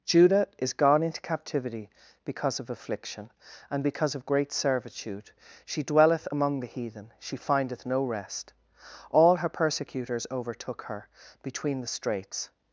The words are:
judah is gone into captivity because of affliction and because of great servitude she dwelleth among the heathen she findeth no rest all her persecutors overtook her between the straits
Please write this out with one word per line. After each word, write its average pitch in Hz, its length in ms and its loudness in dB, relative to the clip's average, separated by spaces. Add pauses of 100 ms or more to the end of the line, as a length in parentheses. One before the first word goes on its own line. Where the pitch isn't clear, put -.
judah 180 420 6 (100)
is - 160 -4
gone 147 300 4
into 165 180 -4
captivity 123 680 -6 (360)
because 139 340 -2
of 123 100 -12
affliction 117 640 -8 (380)
and 139 140 -4
because 147 320 0
of 135 100 -10
great 143 260 0
servitude 120 800 -4 (340)
she - 180 -6
dwelleth 156 480 4
among 143 300 0
the 120 60 -6
heathen 113 520 -10
she - 180 -10
findeth 131 480 -2
no 131 180 0
rest 107 500 -6 (580)
all 170 260 8
her 165 120 -2
persecutors 127 840 -2
overtook 120 520 -6
her 104 260 -10 (340)
between 135 380 -4
the 120 60 -8
straits - 600 -6 (240)